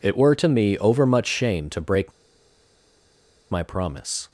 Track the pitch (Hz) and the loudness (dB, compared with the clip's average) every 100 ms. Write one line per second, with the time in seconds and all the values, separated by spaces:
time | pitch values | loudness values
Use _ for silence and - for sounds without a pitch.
0 | 101 - 143 147 170 120 104 98 104 120 | -2 2 2 4 2 2 2 2 2 4
1 | 131 123 - - 123 87 73 - 80 98 | 2 2 0 -4 -2 -2 -6 -8 -2 -2
2 | 98 _ _ _ _ _ _ _ _ _ | -2 _ _ _ _ _ _ _ _ _
3 | _ _ _ _ _ 90 82 95 90 69 | _ _ _ _ _ -6 -4 -4 -6 -6
4 | - - - | -10 -10 -10